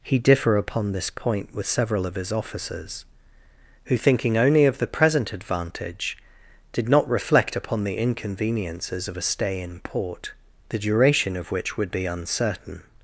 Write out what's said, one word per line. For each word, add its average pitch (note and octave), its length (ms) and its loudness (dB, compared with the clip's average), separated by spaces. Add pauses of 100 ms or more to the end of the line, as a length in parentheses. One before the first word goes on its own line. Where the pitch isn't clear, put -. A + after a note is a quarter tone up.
He C3 180 0
differ A#2+ 380 6
upon G#2 340 -2
this F#2+ 180 -4
point - 440 -4
with G#2 140 -6
several A2 380 0
of F2+ 100 -6
his F#2+ 160 -6
officers, G2+ 720 -8 (800)
who B2 120 2
thinking A#2 400 4
only C#3+ 280 6
of C3+ 140 4
the A#2+ 80 0
present D#3 460 0
advantage, F2 840 -6 (560)
did A2+ 160 -2
not C#3+ 200 4
reflect A#2 480 2
upon G#2+ 280 -2
the G2 120 -2
inconveniences G#2 1120 -2
of F2 80 -8
a F2 60 -6
stay F#2+ 380 -2
in F2 200 -8
port, - 520 -6 (380)
the A2+ 80 -2
duration G#2+ 580 4
of F2+ 140 -6
which - 260 -4
would G2+ 140 -2
be F#2 160 -2
uncertain. F2 760 -4 (220)